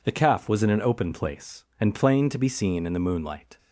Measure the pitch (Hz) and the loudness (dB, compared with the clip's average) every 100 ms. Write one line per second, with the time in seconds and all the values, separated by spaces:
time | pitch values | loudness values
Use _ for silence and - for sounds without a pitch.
0 | - - 151 110 - 104 104 107 120 117 | -4 2 2 2 0 0 2 2 0 0
1 | 90 76 76 71 - - _ _ 110 - | -4 -4 -6 -8 -16 -20 _ _ -2 2
2 | 135 135 143 127 131 - 101 87 85 90 | 2 4 2 0 -2 0 -2 0 -2 -2
3 | 90 87 76 76 _ - _ | 0 -2 -4 -10 _ -20 _